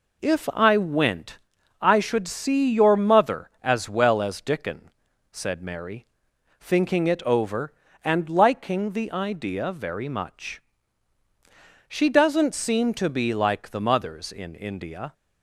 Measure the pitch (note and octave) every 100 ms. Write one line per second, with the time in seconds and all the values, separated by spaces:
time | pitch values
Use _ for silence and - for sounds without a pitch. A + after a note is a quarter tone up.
0 | _ _ C4+ D#4 - - A3 G#3+ F3 D3+
1 | C#3 E2+ - - _ _ _ _ F3 G#3+
2 | - A3+ F3 - - C#4 C4+ A3+ G#3+ G3+
3 | G3+ A3 D#3+ F2 - _ B2+ B2 G#2 G#2
4 | A#2+ G#2+ G2+ F#2+ - D3 - D2+ - _
5 | _ _ _ - G2+ F2 F2+ F2 F2 A2+
6 | _ _ _ _ _ _ - F3+ F3+ F3+
7 | E3 E3+ A#2+ A#2+ G#2+ G#2 D3+ _ _ _
8 | D#3 E3 D#3 E3+ A3 C4 - F#3 G#3 G3
9 | A3 F3+ G3+ F#3 G#2 F#2 D3 F3 F#2 F2+
10 | C3+ A#2+ F2+ _ - - _ _ _ _
11 | _ _ _ _ _ _ - _ _ -
12 | D4+ D4 D#4 D4+ D4 - - A3+ A#3+ -
13 | F3+ C3 A#2 A2 G#2 G#2 - G#2+ A2 B2+
14 | F#2 D#2 - - F2 D#2+ G#2 G2 F2 E2
15 | C#3+ _ _ _